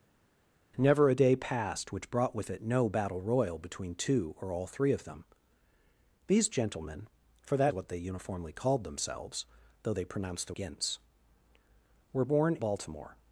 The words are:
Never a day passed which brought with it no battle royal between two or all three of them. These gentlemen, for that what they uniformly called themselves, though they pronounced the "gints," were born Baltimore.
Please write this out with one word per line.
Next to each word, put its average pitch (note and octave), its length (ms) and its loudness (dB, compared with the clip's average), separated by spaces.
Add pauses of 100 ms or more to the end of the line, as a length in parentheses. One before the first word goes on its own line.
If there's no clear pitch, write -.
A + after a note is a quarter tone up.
(760)
Never C#3+ 320 6
a B2+ 60 6
day C3 220 8
passed A2+ 560 -4
which - 180 -8
brought B2 240 0
with G2+ 160 -6
it F#2+ 120 -8
no A#2+ 260 2
battle F#2+ 320 -2
royal G2+ 380 0
between F2 360 -8
two F#2+ 460 0
or F#2+ 100 -6
all F2+ 160 -4
three C#3 240 0
of G#2+ 140 -2
them. D2+ 200 -14 (1000)
These G#3+ 220 6
gentlemen, G2+ 580 -4 (360)
for - 140 0
that C3+ 180 4
what F#2 160 -6
they F2+ 100 -6
uniformly F2+ 540 -6
called B2+ 320 0
themselves, - 600 -8 (380)
though A2 100 -2
they F#2 100 -2
pronounced F2+ 440 -6
the F2+ 80 -10
"gints," - 440 -6 (1120)
were C3 140 2
born D3+ 320 4
Baltimore. G2 600 -4 (140)